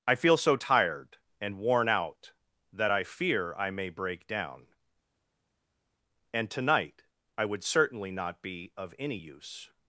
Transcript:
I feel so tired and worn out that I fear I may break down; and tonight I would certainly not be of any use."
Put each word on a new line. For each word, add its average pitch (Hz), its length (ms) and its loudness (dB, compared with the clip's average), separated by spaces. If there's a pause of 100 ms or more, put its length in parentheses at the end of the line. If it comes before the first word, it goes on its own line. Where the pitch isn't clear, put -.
I 127 80 4
feel 165 200 6
so 151 220 4
tired 90 600 2 (240)
and 101 180 -6
worn 117 300 4
out 87 420 0 (420)
that 104 200 2
I 101 120 2
fear 101 520 -2
I 98 160 -4
may 95 180 -6
break 90 380 -6
down; 73 400 -6 (1700)
and 113 160 -2
tonight 127 540 -2 (340)
I 110 80 0
would 104 180 -4
certainly 120 480 0
not 90 300 -6
be 92 380 -10
of 92 180 -10
any 135 200 -6
use." 76 580 -16 (160)